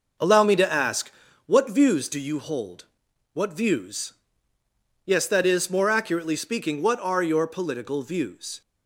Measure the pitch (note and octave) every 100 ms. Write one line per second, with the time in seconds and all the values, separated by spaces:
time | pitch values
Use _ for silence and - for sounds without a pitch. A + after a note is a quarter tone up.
0 | _ _ E3+ G#3+ G#3 F#3+ F#3 D3+ B2+ G#2
1 | - _ _ _ - G#3+ A3+ G#3 C#4+ E3
2 | A#2+ C#3+ C#3 D3+ - C#3+ G2 F2 _ _
3 | _ _ _ D3+ G3+ D#3+ A3+ C#3 F#2 -
4 | - _ _ _ _ _ _ _ _ _
5 | - F3+ - G3 F3+ F3+ F3+ F#3 G3+ A3
6 | A3 E3+ D#3+ D3+ - A3+ D#3+ D3 F#3+ A#3+
7 | F#3 F#3 E3+ D#3+ D#3+ F3+ F3 A#2+ A#2+ C#3+
8 | B2 F3+ A2+ F2 - - _ _